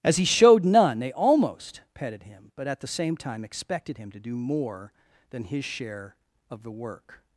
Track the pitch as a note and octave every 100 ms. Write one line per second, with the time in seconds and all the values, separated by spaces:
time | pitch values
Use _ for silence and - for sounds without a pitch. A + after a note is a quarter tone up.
0 | E3 E3 F3+ - A#3 A3+ F3+ A3 F3 A2
1 | B2+ - A3 D4+ D3 E2 - - _ -
2 | C3 G#2+ F#2 G2 A2 - C#3 C#3 C3+ -
3 | D#3+ D#3 C#3+ A2 A2 - - F3 - B2+
4 | G#2 G2+ A2 A#2+ B2 D3+ B2 F#2+ G2+ _
5 | _ _ _ B2+ G2 C#3+ C3 - A#2 G2+
6 | G2 _ _ _ _ A2 A2+ A2 A#2 G2
7 | _ - _